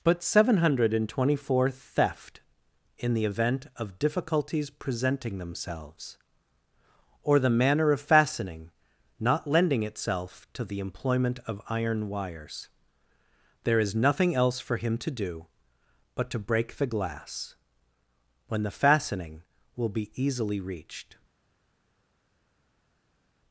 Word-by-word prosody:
But 175 Hz, 0 st, +3 dB
seven 215 Hz, +4 st, +6 dB
hundred 125 Hz, -10 st, +3 dB
twenty 140 Hz, +5 st, 0 dB
four 130 Hz, -1 st, +3 dB
THEFT 130 Hz, 0 st, -2 dB, 0.6 s
in 120 Hz, 0 st, -1 dB
the 110 Hz, -1 st, +1 dB
event 115 Hz, +6 st, 0 dB
of 100 Hz, -5 st, -8 dB
difficulties 150 Hz, -1 st, -1 dB
presenting 130 Hz, -5 st, -2 dB
themselves 85 Hz, -3 st, -9 dB, 1.1 s
or 145 Hz, 0 st, +6 dB
the 130 Hz, -3 st, +3 dB
manner 140 Hz, +6 st, +4 dB
of 145 Hz, -1 st, +1 dB
fastening 145 Hz, -, +3 dB, 0.5 s
not 125 Hz, +7 st, +1 dB
lending 150 Hz, -6 st, +4 dB
itself 90 Hz, -4 st, -5 dB
to 120 Hz, -, -5 dB
the 100 Hz, 0 st, -6 dB
employment 125 Hz, +6 st, -1 dB
of 105 Hz, -3 st, -6 dB
iron 115 Hz, -2 st, -1 dB
wires, 90 Hz, -7 st, -8 dB, 0.9 s
there 115 Hz, -1 st, +3 dB
is 105 Hz, -2 st, +1 dB
nothing 140 Hz, +10 st, +3 dB
else 125 Hz, 0 st, +2 dB
for 120 Hz, -2 st, -2 dB
him 115 Hz, 0 st, -2 dB
to 160 Hz, -, -5 dB
do 90 Hz, -, -6 dB, 0.7 s
but -, -, -3 dB
to 120 Hz, -, -2 dB
break 115 Hz, +2 st, -1 dB
the 140 Hz, -, 0 dB
glass; 95 Hz, -, -6 dB, 0.9 s
when 110 Hz, -1 st, -2 dB
the 105 Hz, -, -2 dB
fastening 100 Hz, -, +2 dB, 0.3 s
will 120 Hz, -2 st, -1 dB
be 105 Hz, 0 st, -4 dB
easily 120 Hz, -7 st, -1 dB
reached. 90 Hz, -4 st, -11 dB
120 Hz, 120 wpm, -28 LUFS, 100-140 Hz, 1.1 s, seven